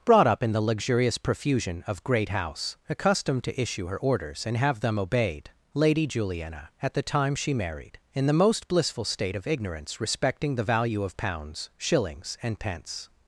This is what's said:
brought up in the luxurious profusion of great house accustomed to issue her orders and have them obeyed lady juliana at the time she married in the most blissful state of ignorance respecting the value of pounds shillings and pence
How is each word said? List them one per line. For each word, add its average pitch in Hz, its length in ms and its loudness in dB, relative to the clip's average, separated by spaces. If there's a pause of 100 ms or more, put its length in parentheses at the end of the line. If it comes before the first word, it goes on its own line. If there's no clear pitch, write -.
brought 214 220 8
up 107 160 4
in 113 100 2
the 107 100 2
luxurious 113 580 2
profusion 107 680 -2
of 98 180 -6
great 110 260 0
house 90 460 -4 (140)
accustomed 156 540 0
to - 180 -4
issue 110 240 -4
her 87 140 -6
orders 90 480 -2
and 113 100 0
have 131 220 2
them 110 180 0
obeyed 95 540 -2 (240)
lady 156 320 4
juliana 85 640 -6 (120)
at 139 140 -4
the 143 80 0
time 143 320 0
she 147 180 -2
married 85 460 -4 (160)
in 135 100 0
the 147 160 4
most 214 260 2
blissful 151 380 0
state 95 300 -2
of 98 100 -6
ignorance 101 560 -6
respecting 135 540 0
the 113 80 0
value 113 420 2
of 95 140 -4
pounds 78 600 -6
shillings 98 640 -2
and 113 200 -4
pence - 480 -8 (180)